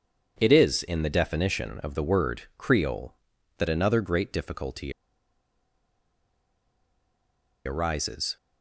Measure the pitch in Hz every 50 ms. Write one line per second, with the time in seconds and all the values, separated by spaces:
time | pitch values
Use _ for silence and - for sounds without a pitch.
0 | _ _ _ _ _ _ _ - 113 110 139 160 127 73 - - - - 87 82
1 | 78 76 76 90 82 - - 78 87 95 - - - 52 57 - - 73 71 -
2 | 76 76 95 95 76 62 60 - - - _ - - - 131 104 76 67 60 50
3 | 64 - _ _ _ _ _ _ _ _ _ _ 85 78 80 80 92 107 113 113
4 | 101 - 87 85 101 - - 82 - - 80 - 71 65 - - 71 69 - _
5 | _ _ _ _ _ _ _ _ _ _ _ _ _ _ _ _ _ _ _ _
6 | _ _ _ _ _ _ _ _ _ _ _ _ _ _ _ _ _ _ _ _
7 | _ _ _ _ _ _ _ _ _ _ _ _ _ 65 69 78 85 82 78 73
8 | - - - - - - - _ _ _ _ _